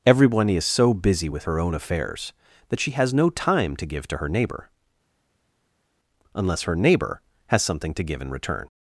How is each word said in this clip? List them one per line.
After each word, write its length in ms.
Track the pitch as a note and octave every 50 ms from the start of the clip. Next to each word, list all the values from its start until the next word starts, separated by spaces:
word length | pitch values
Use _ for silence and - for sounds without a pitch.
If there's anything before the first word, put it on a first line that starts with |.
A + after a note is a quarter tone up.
| _
Everyone 460 | B2 B2+ C3 C#3 B2 A2+ A2 G#2+ G#2
is 160 | F#2+ E2+ -
so 300 | - - - A#2+ B2 A2+
busy 340 | F#2 F2+ G#2 F#2+ D#2+ E2
with 180 | D2+ C#2 C#2+
her 160 | - E2+ D#2+ D#2+
own 140 | E2+ F2
affairs 640 | E2 D2 - - F2 D#2+ B1 G1+ - - - - _ _ _ _ _ _ _ _
that 120 | B2 -
she 100 | - D#3
has 240 | B2+ C#3 C3 B2+ B2+
no 160 | C#3 D#3+ E3+
time 440 | - - - E3 G3 E3+ G#2 D2+ A#1+
to 100 | - -
give 200 | D2+ D2 D2 - -
to 100 | D#2
her 100 | C#2 D2+
neighbor, 420 | D2 E2 A2+ A#2+ - - - - _ _ _ _ _ _ _ _ _ _ _ _ _ _ _ _ _ _ _ _ _ _ _ _ _ _ _ _ _ _ _ _ _ _
unless 280 | - G2 F#2 E2+ -
her 140 | - - E2+
neighbor 460 | E2+ G#2 D#3+ F#3 - - - - - _ _ _ _ _
has 140 | _ A#2+ G#2
something 320 | - - F2 D2 - D#2+ D#2
to 80 | - F2
give 180 | D#2 D2+ B1
in 80 | C2 C2+
return. 380 | C2+ C2+ - - D2+ G1+ - - _ _ _